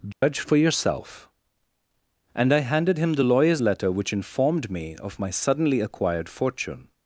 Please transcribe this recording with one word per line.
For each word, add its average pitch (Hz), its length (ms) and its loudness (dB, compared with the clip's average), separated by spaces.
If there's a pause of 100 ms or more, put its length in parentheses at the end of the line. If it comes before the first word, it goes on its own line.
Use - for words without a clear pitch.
"Judge 139 320 0
for - 180 2
yourself!" 143 720 -2 (1040)
And 127 180 2
I 147 100 4
handed 156 360 0
him 165 160 0
the 139 100 2
lawyer's 135 400 4
letter 101 320 0
which 98 220 -2
informed 131 580 -2
me 80 260 -6
of - 220 -12
my 95 120 -4
suddenly 139 500 0
acquired 85 480 -2
fortune. 76 600 -6 (160)